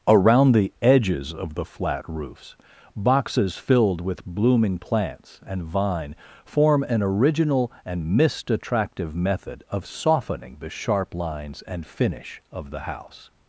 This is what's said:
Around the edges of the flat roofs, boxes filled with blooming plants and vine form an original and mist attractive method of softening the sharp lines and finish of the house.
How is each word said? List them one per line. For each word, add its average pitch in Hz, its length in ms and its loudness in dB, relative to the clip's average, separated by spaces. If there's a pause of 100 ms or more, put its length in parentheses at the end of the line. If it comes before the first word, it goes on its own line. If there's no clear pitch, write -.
Around 117 460 6
the 104 280 4
edges 95 520 2
of 80 200 -8
the 85 120 -6
flat 76 420 -6
roofs, 78 480 -10 (400)
boxes 113 600 0
filled 107 440 2
with 87 240 -6
blooming 104 540 2
plants - 680 -6
and 95 180 -6
vine 85 520 -2 (280)
form 147 400 2
an 113 200 0
original 131 680 0 (140)
and 90 320 -2
mist 151 320 0
attractive 101 680 -2
method 98 540 -4
of 98 160 -6
softening 113 760 -4
the 80 100 -10
sharp 98 460 -4
lines 76 480 -6
and 87 240 -8
finish - 560 -4 (100)
of 76 180 -10
the 71 100 -10
house. - 500 -12 (180)